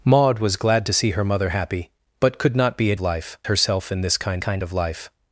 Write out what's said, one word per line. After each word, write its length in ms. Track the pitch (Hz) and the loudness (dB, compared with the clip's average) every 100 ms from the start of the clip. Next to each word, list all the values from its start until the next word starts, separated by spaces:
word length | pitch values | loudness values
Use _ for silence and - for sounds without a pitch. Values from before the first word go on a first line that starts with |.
Maud 360 | 131 139 139 113 | 6 4 4 2
was 160 | 107 | -2
glad 300 | 98 113 113 104 | 0 2 2 2
to 60 | |
see 180 | 98 113 | 0 0
her 120 | 101 | 0
mother 260 | 98 101 95 | 0 0 0
happy, 420 | 98 87 92 - _ _ _ | -2 -4 -6 -8 _ _ _
but 180 | 131 - | 0 2
could 160 | 147 | 0
not 220 | 123 127 - | 2 0 2
be 160 | 110 | 0
at 80 | 101 | 2
life 380 | 90 85 - - | -2 -2 -8 -12
herself 480 | - 104 - 95 - | -2 0 2 -2 -2
in 80 | 92 | -4
this 160 | 92 - | -2 -2
kind 260 | - 92 | -4 -4
kind 240 | 107 95 | -4 -4
of 100 | 87 | -4
life. 380 | 92 85 82 - _ _ | -2 -4 -6 -14 _ _